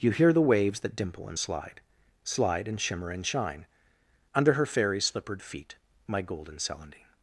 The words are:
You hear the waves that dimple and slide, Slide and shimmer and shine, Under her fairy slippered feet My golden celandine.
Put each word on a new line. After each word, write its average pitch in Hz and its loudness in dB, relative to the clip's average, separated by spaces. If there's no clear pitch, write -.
You 117 4
hear 160 6
the 165 6
waves 104 4
that - -6
dimple 98 -6
and 82 -6
slide, - -6
Slide 98 0
and 110 -6
shimmer 87 -4
and 92 -6
shine, 80 -4
Under 143 6
her 143 2
fairy 101 0
slippered - -4
feet - -14
My 101 -2
golden 78 -10
celandine. - -10